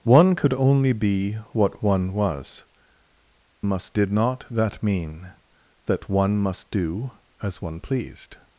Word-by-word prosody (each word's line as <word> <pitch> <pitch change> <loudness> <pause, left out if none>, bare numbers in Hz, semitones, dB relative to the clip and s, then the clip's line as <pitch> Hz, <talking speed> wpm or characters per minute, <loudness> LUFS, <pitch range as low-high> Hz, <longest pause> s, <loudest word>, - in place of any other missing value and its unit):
One 155 +10 +8
could 145 -6 +2
only 135 0 +4
be 100 -2 0 0.2
what 105 -2 +1
one 95 -2 +1
was; 95 -10 -3 1.0
must 100 0 -3
did 100 -2 +1
not 115 +5 0
that 110 -3 -1
mean 90 -4 -3 0.5
that - - -2
one 100 +1 +2
must 95 -2 -3
do 100 +6 -3 0.3
as 100 -3 -4
one 80 -3 -7
pleased? 130 0 -6
100 Hz, 135 wpm, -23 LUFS, 95-120 Hz, 1.0 s, One